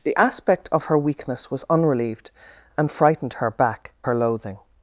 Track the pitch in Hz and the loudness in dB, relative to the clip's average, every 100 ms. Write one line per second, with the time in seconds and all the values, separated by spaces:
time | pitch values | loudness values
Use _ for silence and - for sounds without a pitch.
0 | - - 240 - - 185 - 156 - 156 | -2 2 2 2 0 0 0 -4 2 0
1 | 147 143 - 123 - 139 - 165 165 127 | 2 -4 -6 -8 -6 -8 0 2 2 0
2 | 117 107 - _ - - _ - 151 - | -2 -6 -14 _ -20 -20 _ -4 -4 4
3 | 151 160 127 - 117 - 123 107 - _ | 2 2 -6 -4 -6 0 0 0 -16 _
4 | - 120 117 113 104 98 _ _ | -4 0 0 -2 -8 -14 _ _